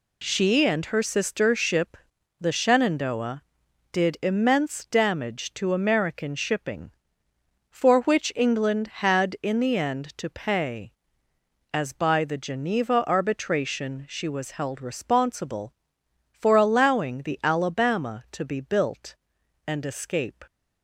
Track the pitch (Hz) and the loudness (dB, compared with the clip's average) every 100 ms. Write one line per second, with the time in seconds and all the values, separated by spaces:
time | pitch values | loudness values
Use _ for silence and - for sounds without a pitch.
0 | _ _ - - 190 254 294 156 170 220 | _ _ -4 2 4 4 4 2 0 -2
1 | 226 202 190 - 214 233 - 165 170 - | 0 -2 -2 2 2 2 0 0 -2 -8
2 | _ _ _ _ 175 - - 247 240 151 | _ _ _ _ -4 0 2 4 4 0
3 | 135 113 113 135 _ _ _ _ _ 180 | -2 -2 -4 -8 _ _ _ _ _ 0
4 | 170 156 185 196 233 277 302 - - 226 | 0 0 -2 2 4 2 2 -6 -2 0
5 | 214 170 120 117 - - 190 185 202 220 | 2 -2 -6 -8 -12 -6 -2 0 2 0
6 | 180 - 147 143 - 220 - 107 - _ | 0 -4 -8 -6 -4 -4 -4 -10 -14 _
7 | _ _ _ _ _ _ _ - 262 254 | _ _ _ _ _ _ _ 2 4 6
8 | 247 302 - - 240 226 214 214 220 - | 4 2 0 0 2 2 2 0 -4 -2
9 | 196 185 190 - 208 220 254 226 143 135 | 2 2 2 -2 -2 0 0 0 -2 -4
10 | 143 - 165 - - 196 143 117 101 _ | -8 -10 -10 -6 -2 0 -2 -6 -12 _
11 | _ _ _ _ _ _ _ 151 143 - | _ _ _ _ _ _ _ -4 -4 -2
12 | 165 160 151 147 - 135 147 220 240 240 | 2 2 2 -4 -6 -6 -2 -2 2 0
13 | - 185 185 180 - 156 139 - 135 135 | 2 0 0 -4 -2 -2 -2 -6 -6 -8
14 | 139 - 165 139 131 - 139 135 127 - | -10 -6 -4 -4 -8 -6 -6 -6 -10 -12
15 | - 247 247 - 151 110 104 _ _ _ | 2 2 2 -4 -8 -6 -8 _ _ _
16 | _ _ _ _ 220 214 214 233 269 254 | _ _ _ _ 4 6 6 4 4 2
17 | 139 127 139 - 151 165 180 170 240 214 | -2 -6 -6 -2 0 2 0 0 0 0
18 | 127 110 - - 143 139 131 202 139 - | -4 -10 -14 -10 -6 -6 0 0 0 -4
19 | - - _ _ _ _ - 151 143 - | -18 -20 _ _ _ _ -6 -6 -6 -10
20 | - 170 120 _ - _ _ _ | -4 -2 -4 _ -20 _ _ _